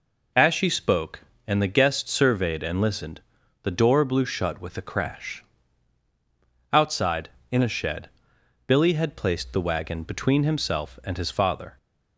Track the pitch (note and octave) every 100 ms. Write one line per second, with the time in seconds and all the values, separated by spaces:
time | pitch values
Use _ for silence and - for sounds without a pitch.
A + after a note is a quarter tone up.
0 | _ _ _ B2 D3+ - F3+ - - F2+
1 | D#2+ - - _ - G2+ G2+ A2+ C#3 C3+
2 | - - C3+ G#2 F2 D#2 D#2+ F2+ G#2+ G2
3 | D#2 - _ _ _ _ G2+ F2+ A#2 C#3+
4 | C#3 C3 B2+ - F2+ E2 F2+ - - G2+
5 | E2+ - - - _ _ _ _ _ _
6 | _ _ _ _ _ _ _ D3 D3+ -
7 | F#2 E2 - - _ B2 A#2+ - D#2 D2
8 | - _ _ _ _ _ - C3+ E3+ D#3
9 | D#3+ - G2+ E2+ - G2 E2+ D#2+ E2 E2
10 | D#2+ F2 - C#3 D3 D#3 - D#2+ D2+ -
11 | - F#2 F2 - F#2+ D#2 - - _ _
12 | _